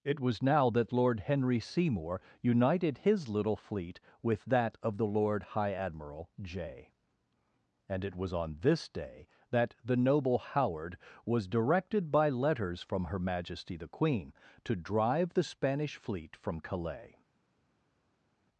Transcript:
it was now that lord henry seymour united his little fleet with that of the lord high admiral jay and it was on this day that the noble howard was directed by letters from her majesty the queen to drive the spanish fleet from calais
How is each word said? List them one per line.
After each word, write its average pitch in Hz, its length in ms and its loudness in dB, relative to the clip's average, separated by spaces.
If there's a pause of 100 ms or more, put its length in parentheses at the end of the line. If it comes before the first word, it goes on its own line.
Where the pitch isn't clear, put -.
it 143 160 0
was 123 220 0
now 135 300 6
that 113 200 2
lord 123 300 2
henry 127 380 2
seymour 95 600 -2 (180)
united 123 580 4
his 196 300 2
little 104 280 0
fleet 90 440 -8 (220)
with 113 240 0
that 117 360 0
of 110 140 -2
the 110 100 0
lord 104 360 0
high 104 320 -2
admiral 80 560 -8 (100)
jay 82 520 -10 (1000)
and 92 140 -2
it 98 100 -6
was 90 180 -4
on 82 280 -4
this 156 280 2
day - 380 -12 (240)
that 120 240 2 (100)
the 123 120 0
noble 127 420 4
howard 90 580 -2 (300)
was 110 220 0
directed 151 640 0
by 151 180 4
letters 120 520 -2
from 92 240 -2
her 95 120 -4
majesty 90 580 -4
the 80 120 -10
queen 113 440 -2 (300)
to 113 140 -2
drive 110 580 0
the 180 80 2
spanish 143 540 -2
fleet 85 400 -8
from 82 240 -6
calais 82 560 -6 (1400)